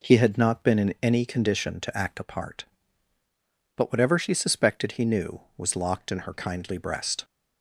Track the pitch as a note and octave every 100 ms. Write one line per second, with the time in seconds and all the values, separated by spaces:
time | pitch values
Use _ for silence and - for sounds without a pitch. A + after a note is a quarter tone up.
0 | - A#2+ A#2 G#2 A2+ A#2 - G#2+ G2+ -
1 | A#2+ A#2+ A#2+ B2 G#2 G2 E2+ F2 - G#2
2 | F#2 - - - D#2+ - - _ _ _
3 | _ _ _ _ _ _ _ - A#2+ A2+
4 | B2+ E3+ - F3+ - - A2 - G2+ -
5 | A2+ G#2+ - - _ - F2+ F#2 F2+ F#2
6 | - F#2 F2+ - G2 F2+ - F2+ F2 D#2
7 | - - - _ _ _